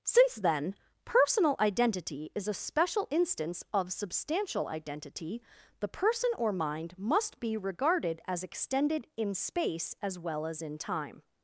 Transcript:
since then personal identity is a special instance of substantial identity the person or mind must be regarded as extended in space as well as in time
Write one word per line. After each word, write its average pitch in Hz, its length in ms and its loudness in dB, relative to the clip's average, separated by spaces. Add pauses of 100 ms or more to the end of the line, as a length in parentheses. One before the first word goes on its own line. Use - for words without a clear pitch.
since 494 320 6
then 170 400 0 (300)
personal 415 540 6
identity 196 720 0
is 190 140 -2
a 208 80 -2
special - 540 0
instance 180 540 0 (100)
of 185 180 0
substantial - 760 -4
identity 156 760 -8 (400)
the 202 80 -4
person 466 480 0
or 214 160 0
mind 165 440 -2
must 247 400 0
be 220 200 -2
regarded 196 680 0
as 175 160 -4
extended 277 680 -2 (100)
in 208 160 0
space 185 680 -4
as 190 160 -4
well 160 280 -4
as 160 160 -6
in 151 160 -6
time 151 440 -6 (220)